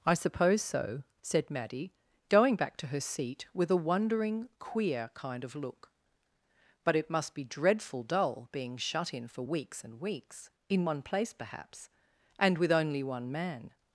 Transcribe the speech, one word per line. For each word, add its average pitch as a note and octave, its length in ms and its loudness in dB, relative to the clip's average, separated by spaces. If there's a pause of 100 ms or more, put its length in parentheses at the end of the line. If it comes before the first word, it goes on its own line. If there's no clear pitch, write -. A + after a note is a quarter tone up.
'I E3 100 6
suppose F3+ 460 4
so,' C3+ 420 -4 (180)
said - 300 0
Maddie, C3 400 -6 (380)
going A3+ 260 8
back - 220 -2
to D#3 100 -8
her C3+ 140 -4
seat - 520 -6
with F3 160 0
a F#3+ 60 6
wondering, G#3+ 840 0
queer C#3+ 560 -2
kind B2 300 -8
of B2+ 120 -12
look. C#3 360 -10 (920)
'But E3 120 6
it D#3 140 2
must D#3+ 260 -2
be C#3+ 80 -6
dreadful C#3+ 600 0
dull A#2+ 480 0
being B2+ 260 -6
shut D#3+ 360 -4
in A#2+ 140 -8
for B2+ 160 -8
weeks C3+ 420 -4
and A2+ 160 -14
weeks - 520 -10 (180)
in F#3 160 2
one D3+ 200 0
place, G#3 300 -2
perhaps, - 560 -14 (500)
and F#3 200 4
with E3 140 4
only D3+ 300 2
one B2+ 300 -4
man.' D3+ 400 -6 (240)